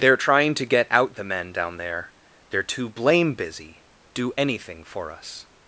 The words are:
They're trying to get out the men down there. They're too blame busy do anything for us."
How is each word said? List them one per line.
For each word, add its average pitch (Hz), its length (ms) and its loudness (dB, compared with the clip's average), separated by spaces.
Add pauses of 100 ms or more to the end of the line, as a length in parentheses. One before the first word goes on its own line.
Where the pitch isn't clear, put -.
They're 131 160 8
trying 147 380 4
to 139 100 -4
get 120 240 2
out 123 240 4
the 104 100 -10
men 90 300 -6
down 87 240 -4
there. 87 360 -8 (360)
They're 98 140 0
too 123 260 -6
blame 143 460 2
busy 80 480 -12 (320)
do 123 220 -2
anything 107 480 -4
for 85 260 -8
us." - 380 -16 (180)